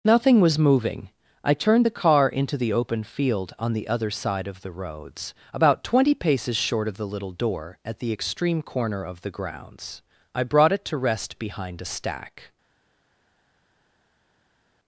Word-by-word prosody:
Nothing 230 +1 +7
was 165 -4 +5
moving. 130 -9 +2 0.3
I 145 - +4
turned 215 +10 +4
the 230 - +2
car 150 -9 +5
into 140 +2 -2
the 120 -4 -1
open 115 0 -1
field 110 -5 -2
on 115 +1 -2
the 110 -1 -5
other 110 -2 -1
side 100 -1 -3
of 95 -1 -10
the 95 - -10
roads, 85 -4 -10 0.2
about - - +4
twenty 265 +4 +4
paces 135 - 0
short 110 0 0
of 105 -3 -5
the 105 - -5
little 100 -2 -7
door 90 -4 -4
at 115 0 -8
the 115 -3 -3
extreme 165 - -1
corner 110 -9 -4
of 90 -1 -11
the - - -7
grounds. - - -10 0.3
I 125 - +1
brought 150 +6 +6
it 200 0 -1
to 155 - -3
rest 120 -5 -2
behind 95 -5 -8
a - - -9
stack. - - -7
115 Hz, 165 wpm, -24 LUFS, 100-150 Hz, 0.3 s, Nothing